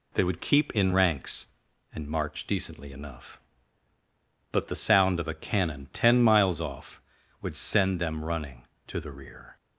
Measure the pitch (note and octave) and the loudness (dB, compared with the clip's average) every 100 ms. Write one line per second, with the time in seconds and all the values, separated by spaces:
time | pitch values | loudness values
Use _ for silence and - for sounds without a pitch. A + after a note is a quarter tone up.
0 | _ - F2+ F2+ - C#3+ D3 A2 F#2+ F#2 | _ 0 0 0 2 2 2 0 2 4
1 | F#2 D2 - - - _ _ _ _ E2+ | 4 0 -6 -8 -10 _ _ _ _ -8
2 | D2 D#2+ D2 - - G2 - D#2 D2 C2+ | -2 -2 -2 -6 -4 -4 -4 -10 -12 -10
3 | C#2+ C2 - - _ _ _ _ _ _ | -10 -12 -16 -20 _ _ _ _ _ _
4 | _ _ _ _ _ G2+ - - - G2+ | _ _ _ _ _ -4 -2 -4 4 4
5 | F#2+ E2+ D#2+ D#2 - G#2 F2 C#2 C#2 - | 4 0 -2 -6 -2 0 0 -4 -10 0
6 | A#2 B2 A#2 G#2+ F#2+ D#2+ D2+ C2+ - - | 4 6 6 6 4 0 -4 -6 -14 -20
7 | _ _ _ _ F#2+ - - G#2+ F#2+ F2+ | _ _ _ _ -6 -4 2 2 2 2
8 | E2 D#2 D#2+ E2 D2 B1 - _ - F2+ | -2 -2 -2 -2 -4 -12 -20 _ -8 -6
9 | D2+ C#2 C2 C2 C2+ - _ | -6 -10 -14 -16 -18 -20 _